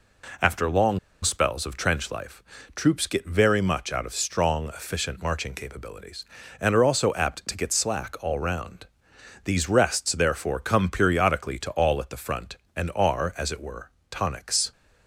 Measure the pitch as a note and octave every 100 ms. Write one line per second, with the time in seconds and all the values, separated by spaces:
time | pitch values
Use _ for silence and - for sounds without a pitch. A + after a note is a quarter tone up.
0 | _ _ - - F2+ - E2 F2+ A2 G2
1 | _ _ - - C2 A1+ D#2 - F#2 D#2
2 | - A1 - - _ - - - D3+ D#3+
3 | - - F2 F2 G#2+ G#2 F#2+ D2 - B1+
4 | A#1+ - - - E2+ D#2 D#2 - - E2+
5 | - C2+ E2 D#2+ - C2 B1+ C2 B1+ G#1
6 | - - - - - - G#2 G#2+ B2+ C3+
7 | G#2+ - D#2 - - - - - A2 G2
8 | - - E2 D2 E2 F2 A1+ - - _
9 | _ - - - - F#2+ D#2+ A2+ G#2+ -
10 | - D#2+ E2 C#2+ D2+ C2+ - A2 F#2 -
11 | F#2+ E2+ F#2 D2+ - C2 - - D#2+ C#2+
12 | C2 - - C2 - - _ - E2+ -
13 | F#2 B1+ E2 - D2 - C#2+ A#1 - _
14 | _ - F#2 B1+ - - - _ _ _